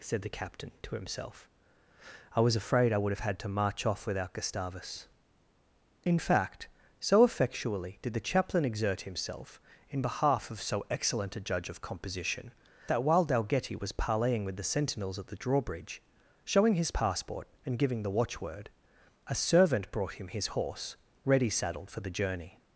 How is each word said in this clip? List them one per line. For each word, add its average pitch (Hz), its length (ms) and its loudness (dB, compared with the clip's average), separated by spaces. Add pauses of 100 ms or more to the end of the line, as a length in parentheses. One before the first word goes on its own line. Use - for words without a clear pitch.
said 107 180 -2
the 104 80 -8
Captain - 420 -8 (100)
to - 140 -8
himself. - 540 -8 (840)
"I - 40 4
was 113 160 6
afraid 123 360 4
I 104 60 4
would 101 140 2
have 101 160 -2
had 98 120 -2
to 98 200 -4
march 104 260 0
off 104 220 0
without 95 260 -2
Gustavus." 92 760 -6 (960)
In 175 140 4
fact, 135 540 0 (300)
so 208 260 8
effectually 104 760 -2
did 113 120 -4
the 110 140 -2
chaplain 185 380 2
exert 107 360 0
himself - 600 -10 (280)
in 139 120 -2
behalf 127 500 2
of 104 100 -8
so 104 280 -2
excellent 104 460 -2
a 107 60 -4
judge 90 280 -2
of 85 120 -12
composition, 92 720 -6 (340)
that 127 160 2
while 160 220 4
Dalgetty 123 500 2
was 95 180 -6
parleying 113 520 2
with 95 120 -4
the 98 60 -6
sentinels 101 560 -2
at 92 80 -8
the - 80 -8
drawbridge, 95 680 -2 (440)
showing 208 300 4
his 165 180 0
passport, - 580 -2 (160)
and 123 140 -2
giving 127 240 2
the 98 120 -2
watchword, 101 560 -4 (560)
a 127 80 -2
servant 156 560 4
brought 98 240 -4
him 95 140 -10
his - 200 -6
horse, - 480 -6 (280)
ready 135 240 4
saddled 85 420 -4
for 110 100 -10
the 98 100 -6
journey. 92 500 -4 (140)